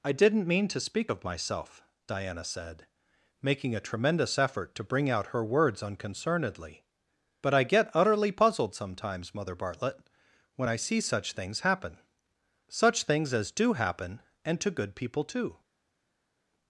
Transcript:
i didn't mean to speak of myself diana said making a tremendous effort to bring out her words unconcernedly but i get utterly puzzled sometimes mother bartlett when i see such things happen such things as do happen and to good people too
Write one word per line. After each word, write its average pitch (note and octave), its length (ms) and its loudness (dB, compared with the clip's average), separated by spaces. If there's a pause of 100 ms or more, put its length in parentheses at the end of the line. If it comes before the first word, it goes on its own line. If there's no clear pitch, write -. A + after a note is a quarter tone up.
i C#3+ 80 0
didn't G3+ 360 6
mean F#3+ 220 4
to - 100 -4
speak A3 340 -2
of G2+ 140 -2
myself F2 580 -6 (240)
diana F#2+ 380 -6
said E2 420 -10 (560)
making C3+ 320 0
a G2+ 140 -4
tremendous C3+ 500 0
effort B2 380 0
to A2+ 80 -8
bring C3+ 260 0
out G#2+ 180 0
her A#2 160 -2
words A#2+ 380 2
unconcernedly G#2 1000 -6 (580)
but C#3 140 2
i C3 80 6
get G#3 320 4
utterly G#3 360 4
puzzled D#3 440 2
sometimes F#2 580 -8
mother F#2 220 -6
bartlett F#2 520 -6 (480)
when B2 140 0
i A2+ 80 2
see A3 240 -2
such A#2 320 -2
things G2 300 -6
happen F#3 360 -2 (680)
such - 360 2
things D3+ 300 0
as G#2+ 180 0
do A#3+ 200 2
happen F#2+ 500 -2 (220)
and E3 160 -2
to - 100 -2
good G#2 260 -4
people C3 280 -4
too F#3+ 320 -6 (1160)